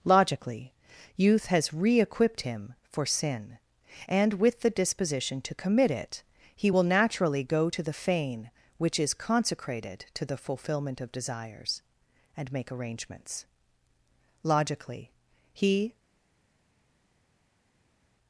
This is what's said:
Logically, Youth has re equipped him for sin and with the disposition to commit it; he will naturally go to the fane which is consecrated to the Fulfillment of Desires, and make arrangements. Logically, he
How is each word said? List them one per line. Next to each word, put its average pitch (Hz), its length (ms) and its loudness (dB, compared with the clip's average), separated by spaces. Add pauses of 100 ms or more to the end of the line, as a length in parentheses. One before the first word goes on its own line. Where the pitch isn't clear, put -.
Logically, 135 680 4 (420)
Youth 208 320 4
has 165 260 2
re 220 280 4
equipped 226 400 0
him 117 320 -10 (160)
for 147 160 -4
sin 123 520 -4 (500)
and 208 280 2
with 220 260 2
the 233 100 2
disposition 147 680 -2
to - 140 -10
commit 220 360 2
it; - 320 -8 (320)
he 202 160 2
will 185 140 6
naturally 175 600 2
go 160 280 2
to - 120 -4
the 151 120 -4
fane 131 580 -4 (260)
which 165 220 0
is 147 160 0
consecrated 123 1000 -4
to 156 100 -6
the 139 120 -6
Fulfillment 139 640 -6
of 120 120 -10
Desires, 113 680 -8 (540)
and 135 140 -6
make 135 220 -6
arrangements. 117 720 -10 (960)
Logically, 151 720 -2 (400)
he 196 420 0 (2250)